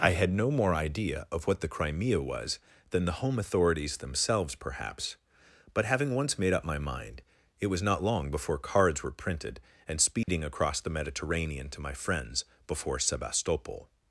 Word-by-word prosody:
I 90 - +8
had 90 +1 +3
no 110 +6 +3
more 130 -11 +4
idea 80 +5 -2
of - - -3
what - - +2
the - - -1
Crimea 90 +12 0
was 70 - -3 0.3
than 90 -1 +1
the 90 -1 -2
home 130 -1 +1
authorities 85 -7 +2
themselves 75 - +1
perhaps, - - -6 0.6
but - - +3
having 130 0 +2
once 135 -1 +1
made 95 -1 +4
up 95 - +1
my 75 -3 -2
mind, 70 -4 -7 0.4
it 100 - +1
was 95 -1 0
not 100 -3 +3
long 95 -9 0
before 75 0 -1
cards - - +4
were - - -4
printed 90 -4 -6 0.3
and 80 -1 0
speeding 90 -3 +4
across 75 - 0
the - - -5
Mediterranean 75 -4 -3
to 75 - -11
my 70 0 -6
friends 65 -2 -1 0.2
before - - -3
Sebastopol. - - 0
85 Hz, 175 wpm, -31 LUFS, 75-105 Hz, 0.6 s, I